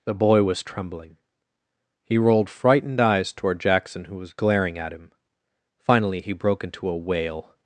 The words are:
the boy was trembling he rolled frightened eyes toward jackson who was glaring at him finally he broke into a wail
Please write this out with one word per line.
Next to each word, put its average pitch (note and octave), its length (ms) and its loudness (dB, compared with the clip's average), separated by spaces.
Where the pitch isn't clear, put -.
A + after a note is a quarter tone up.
the A2 80 -4
boy G#2+ 300 4
was F#2 200 -2
trembling E2 540 -12
he A2+ 140 -2
rolled A2+ 320 4
frightened C3+ 500 2
eyes G#2 320 2
toward F2+ 280 -4
jackson F#2+ 460 0
who G2+ 100 -14
was F#2 180 -14
glaring G2 440 0
at D#2+ 140 -8
him E2 200 -18
finally G#2 440 0
he G2+ 120 -8
broke G2 300 -2
into F#2 240 -10
a F2 100 -4
wail E2 580 -6